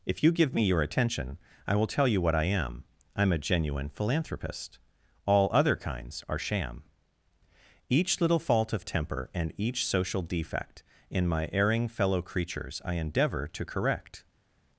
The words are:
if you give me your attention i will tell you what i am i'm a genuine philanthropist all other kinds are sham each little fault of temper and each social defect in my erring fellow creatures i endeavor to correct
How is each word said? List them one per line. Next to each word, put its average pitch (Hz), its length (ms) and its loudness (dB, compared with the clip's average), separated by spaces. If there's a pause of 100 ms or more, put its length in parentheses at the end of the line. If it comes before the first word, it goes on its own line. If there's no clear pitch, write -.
if - 180 -2
you 160 80 8
give 165 220 2
me 117 100 2
your 92 180 4
attention 73 560 -2 (300)
i 101 80 2
will 107 120 2
tell 139 200 2
you 107 140 4
what 85 120 4
i 78 120 2
am 69 400 -2 (300)
i'm 98 160 4
a 85 60 4
genuine 76 520 0
philanthropist - 880 -4 (480)
all 101 260 6
other 135 220 4
kinds 60 520 -8
are 78 120 -2
sham 67 420 -4 (1080)
each 165 280 2
little 165 200 2
fault 113 340 0
of 104 100 -4
temper 67 520 -4
and 82 200 -2
each 113 300 -2
social 92 380 0
defect - 580 -6 (300)
in 92 160 2
my 80 260 0
erring 110 340 2
fellow 95 360 0
creatures - 600 -6
i 87 120 -2
endeavor 82 540 -2
to - 140 -8
correct - 600 -6 (540)